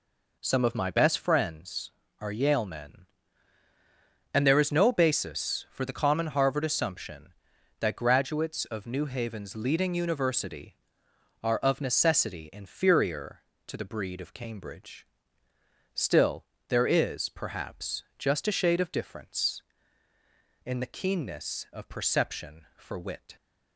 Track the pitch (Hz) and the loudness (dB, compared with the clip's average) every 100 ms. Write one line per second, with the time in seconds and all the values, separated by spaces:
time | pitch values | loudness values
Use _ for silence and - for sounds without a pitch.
0 | _ _ _ _ - 131 123 113 95 113 | _ _ _ _ -2 2 2 2 0 4
1 | 147 - - 156 95 80 85 - - _ | 4 4 2 2 2 -6 -12 -12 -12 _
2 | _ _ 107 107 139 139 101 78 73 - | _ _ -6 0 2 2 0 -8 -10 -18
3 | - _ _ _ _ _ _ _ _ _ | -20 _ _ _ _ _ _ _ _ _
4 | _ _ _ 143 143 139 143 143 220 220 | _ _ _ 4 6 6 4 4 4 6
5 | 165 147 82 73 - - - - 127 - | 4 2 -4 -6 -6 -8 -10 -6 -6 0
6 | 143 156 165 143 135 143 151 - 110 92 | 2 2 0 2 2 2 -2 -2 -2 -4
7 | - 73 78 _ _ _ _ _ 110 107 | -12 -12 -16 _ _ _ _ _ -2 2
8 | 120 127 139 151 160 - - 110 117 131 | 4 4 2 -2 -2 -4 -6 -8 -4 -4
9 | 151 127 117 110 101 110 120 160 185 175 | -2 -2 -4 -6 -8 -4 0 0 0 0
10 | 175 147 131 127 90 78 104 _ _ _ | -2 0 0 -2 -6 -8 -12 _ _ _
11 | _ _ _ _ 113 113 135 131 135 - | _ _ _ _ -2 2 2 0 -2 2
12 | 131 127 110 87 78 104 98 - 190 165 | 4 2 -2 -6 -10 -12 -14 0 4 6
13 | 98 76 69 - _ _ - 107 98 110 | 4 -2 -8 -14 _ _ -14 -8 -6 -4
14 | 95 90 90 - 117 107 78 78 - - | -4 -6 -10 -10 -10 -8 -10 -12 -16 -18
15 | _ _ _ _ _ _ _ _ _ - | _ _ _ _ _ _ _ _ _ -4
16 | - 170 104 78 _ _ _ 123 123 170 | 4 6 6 0 _ _ _ 0 4 2
17 | 107 71 - - 104 90 - - - - | 2 -4 -8 -8 -6 -6 -8 -8 -8 -8
18 | _ _ 135 147 - - 175 170 180 123 | _ _ 0 0 0 2 2 2 0 -2
19 | - - - - - - _ _ _ _ | -6 -14 -10 -4 -4 -4 _ _ _ _
20 | _ _ _ _ _ _ 123 127 123 - | _ _ _ _ _ _ -6 -4 -4 -4
21 | 190 190 113 76 - - - - - - | -2 -2 -4 -6 -8 -8 -10 -12 -10 -4
22 | - 147 123 - 92 80 - _ - 95 | 0 0 0 -4 -10 -16 -20 _ -10 -8
23 | 90 78 - - _ _ _ | -6 -8 -12 -20 _ _ _